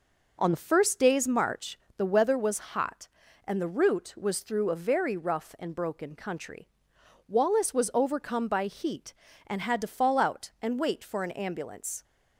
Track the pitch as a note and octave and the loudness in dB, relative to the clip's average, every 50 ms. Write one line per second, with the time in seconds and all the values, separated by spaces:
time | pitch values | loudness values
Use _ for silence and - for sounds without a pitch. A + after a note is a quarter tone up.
0 | _ _ _ _ _ _ _ - - F3 E3+ - - - D#4+ F4+ G4+ - - _ | _ _ _ _ _ _ _ 0 2 2 2 0 0 2 4 4 4 4 2 _
1 | C4 B3+ C4+ C#4 C4 B3+ B3 A#3 E3 - - - - - - _ _ _ _ - | 6 6 6 4 0 0 2 2 0 0 -2 -6 -10 -14 -14 _ _ _ _ -4
2 | G3 F#3 F#3 G#3+ A3+ A#3 C4+ C4 G#3+ G#3+ G3+ - - - - G3 - - - _ | -2 4 4 4 4 4 2 2 2 0 -2 -2 -8 -6 -4 -4 -4 -4 -6 _
3 | - _ _ _ _ - - _ _ - G3+ G3 F3 E3+ F3 A#3+ F4+ G4+ A#3 F3 | -20 _ _ _ _ -20 -20 _ _ -4 -2 -2 -2 -2 0 2 4 4 4 2
4 | - - - - F#3 G#3 F3+ - - - A3 G#3+ G#3 F#3 E3 E3+ E3+ G#3+ C4+ F4+ | -2 -8 -14 -4 -2 -2 -2 -2 -6 -4 -2 0 0 0 -2 -2 0 0 0 0
5 | F#4 C#4+ G#3 F3 D#3 E3+ E3 D#3 - - - - F3+ E3+ D#3+ F3 F3 E3 D#3 - | 0 -2 -4 -2 -2 -2 -2 -4 -6 -12 -16 -12 -10 -8 -6 -4 -4 -4 -4 -6
6 | D#3 D3 D3+ - - G#3+ F3+ D#3 - - - - - _ _ _ _ _ _ _ | -12 -12 -12 -12 -8 -8 -8 -8 -10 -14 -16 -18 -20 _ _ _ _ _ _ _
7 | _ - - _ _ - F#3+ A3+ C4+ F4 G#4 A4 G4+ - - B3+ A#3+ G3 - A#3+ | _ -20 -20 _ _ 0 2 2 4 4 2 2 2 2 0 0 0 2 2 2
8 | C4+ C4 D4 C#4 - - A#3 A#3 A#3 G#3+ G#3 F#3+ G3 G3+ - - - D#4 G3+ - | 2 2 0 -4 -4 -4 -4 -2 0 0 0 0 0 -2 -6 -4 -4 -4 -4 -4
9 | _ - - _ - - - - _ - G3+ G3 F3+ A3+ A#3+ A3+ G3+ - - - | _ -18 -20 _ -20 -20 -20 -20 _ -6 -6 -4 -2 -2 -2 -2 -2 -8 0 2
10 | B3+ C4 C4+ C4+ A3 D#3 - - - - _ _ - A3+ B3 B3 D#4+ C#4+ F3+ - | 2 4 4 4 4 2 0 -4 -14 -18 _ _ -4 -2 -2 0 0 -2 -2 -4
11 | - - - G3+ F#3 F3+ - - G3 F#3 F3 D#3 C#3+ A2+ G#2 - - - - - | -8 -6 -4 -4 -4 -4 -4 -4 -4 -4 -4 -6 -8 -10 -10 -10 -10 -10 -10 -10
12 | _ _ _ _ _ _ _ | _ _ _ _ _ _ _